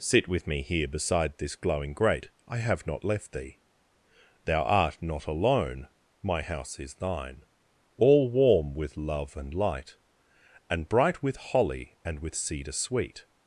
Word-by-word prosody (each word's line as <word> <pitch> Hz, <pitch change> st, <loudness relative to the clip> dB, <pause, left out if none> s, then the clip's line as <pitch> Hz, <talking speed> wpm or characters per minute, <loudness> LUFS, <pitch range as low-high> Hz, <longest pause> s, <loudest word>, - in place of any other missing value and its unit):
Sit -, -, +5 dB
with 90 Hz, -1 st, -2 dB
me 75 Hz, -3 st, -2 dB
here 75 Hz, 0 st, 0 dB
beside 75 Hz, +1 st, 0 dB
this 75 Hz, -, -5 dB
glowing 70 Hz, -1 st, -2 dB
grate; -, -, +1 dB, 0.2 s
I 120 Hz, -, -5 dB
have 115 Hz, -1 st, -1 dB
not -, -, -5 dB
left 105 Hz, +1 st, -2 dB
thee; 65 Hz, +1 st, -10 dB, 0.9 s
thou -, -, +2 dB
art -, -, +3 dB
not 80 Hz, -2 st, -6 dB
alone; 70 Hz, -3 st, +1 dB, 0.3 s
My -, -, 0 dB
house -, -, -7 dB
is 70 Hz, -, -11 dB
thine; 75 Hz, -9 st, -6 dB, 0.5 s
all 140 Hz, -3 st, +8 dB
warm 120 Hz, -, +6 dB
with 75 Hz, -1 st, -6 dB
love 75 Hz, -2 st, -5 dB
and 70 Hz, -2 st, -10 dB
light, 90 Hz, -6 st, -2 dB, 0.7 s
And 80 Hz, -2 st, -2 dB
bright 175 Hz, -2 st, +4 dB
with 135 Hz, -1 st, 0 dB
holly 65 Hz, -1 st, -1 dB
and 80 Hz, -3 st, -6 dB
with 80 Hz, 0 st, -8 dB
cedar 75 Hz, -2 st, -3 dB
sweet. -, -, -2 dB
75 Hz, 155 wpm, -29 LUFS, 70-90 Hz, 0.9 s, all